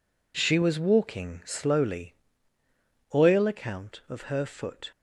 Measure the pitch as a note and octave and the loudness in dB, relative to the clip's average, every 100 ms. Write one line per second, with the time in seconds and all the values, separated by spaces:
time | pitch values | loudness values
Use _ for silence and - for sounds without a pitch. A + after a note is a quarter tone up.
0 | _ _ _ - - E3 E3+ D#3 F3 A3 | _ _ _ -6 0 2 2 0 2 2
1 | G#3+ - F2 E2+ - - C#3+ D3+ B2 F2 | 2 -8 -10 -12 -12 -4 0 2 0 -4
2 | E2+ _ _ _ _ _ _ _ _ _ | -10 _ _ _ _ _ _ _ _ _
3 | _ C#3+ D#3+ G3 G#3 G#3 A#2+ F#2+ G#2 - | _ 4 6 6 2 -2 -8 -8 -10 -18
4 | _ B2 - C#3 C#3+ - F#2+ - - _ | _ -12 -6 -6 -6 -8 -10 -10 -18 _